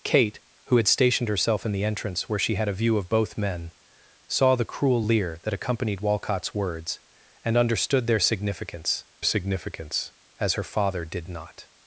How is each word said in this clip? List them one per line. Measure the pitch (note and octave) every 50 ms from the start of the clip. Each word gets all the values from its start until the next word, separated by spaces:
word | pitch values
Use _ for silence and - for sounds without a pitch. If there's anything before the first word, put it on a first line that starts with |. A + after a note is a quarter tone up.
| _
Kate, | - - C#3+ A#2 G#2 - - _ _ _ _ _
who | - B2+
had | A#2+ A2
stationed | - - - C3+ B2+ - - B2 G#2+
herself | G#2+ G2 - - A2 G2+ -
in | A2
the | G2+ G2 G2+
entrance | G#2+ G#2+ - - G#2 F2+ - - -
where | G#2+ G2+
she | - - G#2+
had | F#2 A2
a | G#2 G2
view | F#2+ A2+ A#2 A2+
of | G#2 F#2 -
both | A2+ A2+ A2 - -
men, | - G2+ G2+ F2+ F2 E2+ E2 - _ _ _ _ _ _ _ _ _ _
saw | _ - - C3+ C3 C3
the | A#2+ A#2
cruel | - - - D3 C3+ B2+ A#2+
leer | A2 G#2+ A#2 A2 F#2+ E2+ D#2+ D#2+
that | - A2 G2+
accompanied | - - - A#2+ - B2 A2 G2+ F#2
Walcott's | G2+ G#2 G#2 G2+ - - G2+ F#2 - - -
words | G#2+ G2 F2+ E2 E2 E2 - - - _ _ _ _ _ _ _ _ _
and | A#2 A2+
understood | A#2+ A#2+ A#2 A2+ G2+ - - - C3 A#2+
their | A2+ A2+ G#2
significance | - - A#2 F#2 G2+ G2+ G2 - G#2+ - - E2 E2 - - - - _ _ _
significance | - - - G#2 F2 G2 G2 F#2 - - - - D#2+ D#2 - - - - _ _ _ _ _ -
as | G#2+ G2 -
her | - F#2+
father | - - G#2+ G2+ G2 F2+ F2+ E2
did | D#2+ - F2+ D#2+
not. | F#2 F2 E2 E2 F#2 - - - _ _ _ _